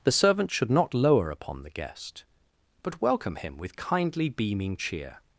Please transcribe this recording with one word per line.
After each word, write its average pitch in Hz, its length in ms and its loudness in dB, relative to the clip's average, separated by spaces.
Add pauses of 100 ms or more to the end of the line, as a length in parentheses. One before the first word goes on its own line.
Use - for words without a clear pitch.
The 131 80 4
servant 196 380 4
should - 220 -2
not 151 240 2
lower 123 340 4
upon 69 320 -10
the 73 80 -14
guest, - 540 -12 (580)
But - 220 -6
welcome 226 320 0
him 73 240 -10
with 90 160 -10
kindly 165 540 -2
beaming 101 460 -2
cheer. 71 420 -8 (200)